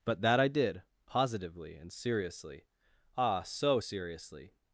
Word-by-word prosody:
But 115 Hz, -1 st, -1 dB
that 115 Hz, +2 st, +6 dB
I 135 Hz, -, +7 dB
did, 135 Hz, -10 st, 0 dB, 0.2 s
positively 105 Hz, -10 st, -2 dB
and 85 Hz, +2 st, -17 dB
seriously 100 Hz, -5 st, -5 dB, 0.5 s
ah -, -, +2 dB
so 145 Hz, -1 st, +2 dB
seriously! 90 Hz, -5 st, -8 dB
110 Hz, 125 wpm, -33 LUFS, 90-125 Hz, 0.5 s, I